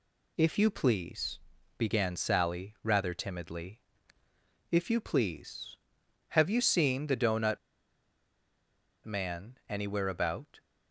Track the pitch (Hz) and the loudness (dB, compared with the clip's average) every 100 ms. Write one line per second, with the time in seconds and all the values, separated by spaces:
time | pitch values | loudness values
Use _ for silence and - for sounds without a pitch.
0 | _ _ _ - 160 - 214 - 131 104 | _ _ _ 0 2 4 2 4 2 2
1 | 85 - - - - - _ _ 110 107 | -2 -8 -10 -10 -18 -20 _ _ 0 2
2 | 95 87 - 95 87 87 98 - 110 104 | 0 -2 0 2 2 -2 -8 -6 2 2
3 | 92 85 101 90 82 85 87 107 _ _ | 2 -4 -4 -6 -6 -8 -8 -14 _ _
4 | _ _ _ _ _ _ _ 170 - 226 | _ _ _ _ _ _ _ 0 2 -2
5 | - 143 101 76 - - - - _ _ | 2 2 2 -2 -12 -14 -16 -18 _ _
6 | _ _ _ 165 156 233 - - 143 127 | _ _ _ 0 2 2 2 2 2 0
7 | 147 123 117 113 110 107 _ _ _ _ | -2 0 2 2 0 -2 _ _ _ _
8 | _ _ _ _ _ _ _ _ _ _ | _ _ _ _ _ _ _ _ _ _
9 | 110 101 92 87 104 127 - 104 104 101 | -6 -4 -2 -6 -8 -18 -8 -4 -2 0
10 | 98 87 85 90 151 - _ _ _ | -2 0 0 -2 -8 -20 _ _ _